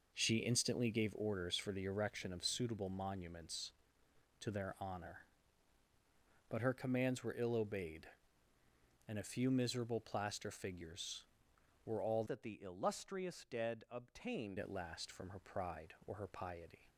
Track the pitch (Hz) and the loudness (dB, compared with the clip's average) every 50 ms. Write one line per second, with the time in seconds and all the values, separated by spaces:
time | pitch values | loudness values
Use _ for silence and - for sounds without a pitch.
0 | _ _ _ - - - 113 113 - 113 120 - - - 113 - 123 117 104 113 | _ _ _ 0 4 4 4 4 6 4 4 4 4 4 4 4 4 4 6 4
1 | 110 104 - - 104 107 104 95 87 87 - - - 104 95 98 95 95 98 104 | 4 4 2 2 2 2 2 2 2 0 0 0 0 -2 -2 0 0 0 2 2
2 | 104 101 - - - 95 90 87 - - - - 123 117 113 101 98 92 95 95 | 2 2 0 -4 -6 -4 -4 0 0 0 2 2 0 0 0 0 0 -2 0 0
3 | 95 95 98 98 87 85 85 82 82 - - - - - - _ _ _ _ _ | -2 -2 -2 -2 -4 -6 -8 -10 -8 -8 -8 -6 -8 -8 -12 _ _ _ _ _
4 | _ _ _ - _ _ _ _ - 120 101 104 95 98 - - 98 95 92 90 | _ _ _ -20 _ _ _ _ -4 -2 0 0 -2 -2 -4 -4 -4 -4 -4 -6
5 | 82 - - - - - _ _ _ _ _ _ _ _ _ _ _ _ _ _ | -6 -10 -12 -14 -16 -20 _ _ _ _ _ _ _ _ _ _ _ _ _ _
6 | _ _ _ - _ _ - - _ _ 120 113 113 131 123 - - 127 127 127 | _ _ _ -20 _ _ -20 -20 _ _ -2 2 4 2 2 2 2 2 4 6
7 | 131 127 127 - - 113 - 120 120 117 120 113 107 101 104 98 90 80 78 80 | 6 4 4 2 -2 -4 0 2 2 4 4 4 2 2 0 -2 -2 -2 -6 -10
8 | - - - _ _ _ _ _ _ _ _ _ _ _ _ _ _ _ _ _ | -12 -14 -18 _ _ _ _ _ _ _ _ _ _ _ _ _ _ _ _ _
9 | _ - 110 104 98 - - 127 123 131 131 127 123 117 - 123 120 113 120 110 | _ -4 -4 -2 -2 -2 0 2 4 6 6 6 4 4 2 0 0 2 0 -2
10 | - - - 107 101 104 - - - 104 - - - 98 90 87 85 82 82 87 | 0 0 0 2 2 2 0 -2 -6 -6 -6 -4 -4 -4 -4 -4 -8 -10 -6 -6
11 | - - - - - _ _ _ _ _ _ _ _ _ _ _ _ 117 113 104 | -6 -6 -6 -8 -10 _ _ _ _ _ _ _ _ _ _ _ _ -2 0 2
12 | 95 110 110 113 113 - 143 117 - 117 101 - - 95 90 95 135 202 202 - | 4 4 4 4 4 2 -2 -4 -4 -8 -6 -6 -8 -8 -4 2 2 2 2 0
13 | - - 196 190 185 180 170 - - _ 131 117 113 117 117 113 - _ 120 123 | -8 -6 -4 -4 -4 -4 -6 -8 -12 _ -2 0 0 0 0 -4 -8 _ -8 -8
14 | 123 - _ - - 247 247 180 117 101 95 98 98 98 95 95 87 82 82 - | -8 -8 _ -8 -4 -4 -2 -2 -2 -2 -2 -4 -4 -2 -4 -4 -4 -4 -6 -8
15 | - - - - 92 92 95 95 - - - 104 92 87 82 78 80 - - - | -8 -8 -8 -8 -8 -8 -8 -10 -12 -4 -2 -2 -2 0 -4 -6 -10 -12 -16 -14
16 | - - 107 98 104 92 - - 95 90 90 85 82 - - - - - _ | -8 -8 -4 -4 -4 -6 -4 -6 -4 -4 -4 -8 -10 -14 -16 -20 -20 -20 _